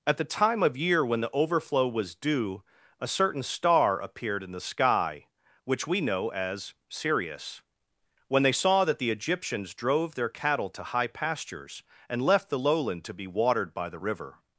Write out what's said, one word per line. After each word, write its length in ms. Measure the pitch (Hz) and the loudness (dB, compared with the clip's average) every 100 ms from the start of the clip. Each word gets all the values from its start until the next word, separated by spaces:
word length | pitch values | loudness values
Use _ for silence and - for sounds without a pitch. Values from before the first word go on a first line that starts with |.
| - | 0
At 100 | 147 | 0
the 60 | |
time 400 | 151 - 214 233 | -2 2 2 4
of 120 | 170 | 2
year 300 | 127 175 175 | 2 2 2
when 160 | 127 117 | 2 0
the 80 | 117 | 0
overflow 560 | 139 156 165 - 139 127 | 0 2 0 0 2 2
was 280 | 113 95 | 0 -4
due 480 | - 147 143 104 98 _ _ _ _ | -4 -2 0 -2 -4 _ _ _ _
a 80 | 127 | -6
certain 360 | - 190 143 | 0 0 0
star 580 | 123 - 175 165 113 95 | -6 0 4 6 6 2
appeared 420 | 98 - 117 101 | -4 -6 -4 -4
in 80 | 92 | -4
the 80 | 90 | -8
sky, 680 | - - 131 107 82 73 _ _ _ _ | -8 2 4 4 0 -6 _ _ _ _
which 220 | - 131 - | -4 -2 0
we 140 | 202 | -2
know 280 | 135 92 90 | 0 0 0
as 440 | 95 92 98 - _ _ | -2 -4 -6 -10 _ _
Sirius. 720 | - 156 143 85 71 - - _ _ _ _ _ _ _ | -8 -2 -2 -2 -10 -14 -16 _ _ _ _ _ _ _
When 160 | 135 | 2
they 80 | 139 | 4
saw 320 | 123 190 190 | 4 4 4
that 120 | 175 - | 4 2
the 140 | 120 | 0
Egyptians 640 | 107 - 180 - 110 92 | -2 -2 -4 -2 -6 -6
drove 420 | - 120 147 165 | -4 0 0 -2
their 140 | 131 117 | -4 -6
cattle 400 | - 147 139 98 | -2 0 0 -2
to 120 | - | -8
high 240 | 87 123 120 | -4 -2 -2
pastures 760 | - 156 156 - 78 69 - _ - _ | -4 -6 -4 -8 -12 -12 -16 _ -20 _
and 120 | 120 | -2
left 280 | 139 196 - | 4 2 2
the 100 | 131 | -2
lowland 440 | 139 160 123 87 | 2 0 0 -4
to 80 | 80 | -8
be 140 | 90 95 | -10 -6
watered 460 | 92 117 117 92 | 0 2 2 -2
by 160 | 92 87 | -6 -6
the 100 | 82 | -4
river. 420 | 98 104 71 - _ | -6 -6 -8 -14 _